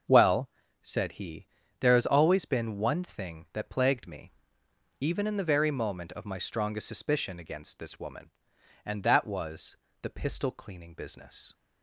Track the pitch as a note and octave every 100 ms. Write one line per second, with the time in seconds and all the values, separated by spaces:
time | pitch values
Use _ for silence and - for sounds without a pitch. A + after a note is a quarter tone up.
0 | - C3 G2+ G2 C3+ _ _ _ - A#2
1 | F#2 - F#2 D#2+ - _ _ _ B2+ B2
2 | - C#3+ D#3+ F#3+ - B2 A2+ G2+ A2 D#3+
3 | F3+ - F#2 E2 D#2+ G#2+ - - C3 B2+
4 | F#2+ D2 - _ _ _ _ _ _ _
5 | D3+ F3 G#3 G#3 D#3+ D3 D3+ C#3 A2 F2+
6 | F2 - G2 F#2+ - A2+ G#2+ G#2 - G#2
7 | - D3 - F2 E2 D2+ D2+ - E2 -
8 | D2+ C2+ D2+ _ _ _ _ _ - G#2+
9 | A2+ C3+ - F#2+ D#2+ D#2+ - - _ _
10 | A2 - C#3+ - C3 - - F#2 E2+ E2
11 | D2 - - - - - _ _